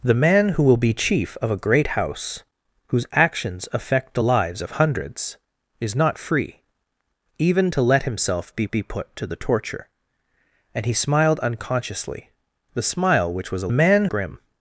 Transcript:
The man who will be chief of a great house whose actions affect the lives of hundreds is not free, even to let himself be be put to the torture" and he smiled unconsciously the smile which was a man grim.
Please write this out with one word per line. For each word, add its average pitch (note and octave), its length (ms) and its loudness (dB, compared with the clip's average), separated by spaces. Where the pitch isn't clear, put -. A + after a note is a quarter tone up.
The B2 120 4
man F#3 340 4
who D#3+ 140 2
will C3 140 8
be A#2 180 2
chief - 480 0
of A2+ 80 -2
a G#2 60 0
great B2 300 2
house - 560 -6
whose A#2+ 240 0
actions G#2+ 600 -2
affect - 440 -2
the B2 80 0
lives G#2+ 420 0
of - 100 -8
hundreds A2 640 -2
is A2 160 -4
not D3+ 220 0
free, - 420 -4
even F3+ 320 2
to C#3 100 2
let B2+ 220 4
himself F#2+ 500 -2
be G#2+ 160 -2
be G#2+ 140 0
put - 340 -8
to - 80 -6
the F2 100 -8
torture" - 540 -4
and A2+ 100 -4
he A#2+ 80 -2
smiled D#3 460 2
unconsciously - 920 -6
the B2 80 -2
smile C#3 500 0
which F#2 180 -6
was F#2 120 -4
a F#2+ 80 -4
man F#3+ 340 4
grim. G2 340 -4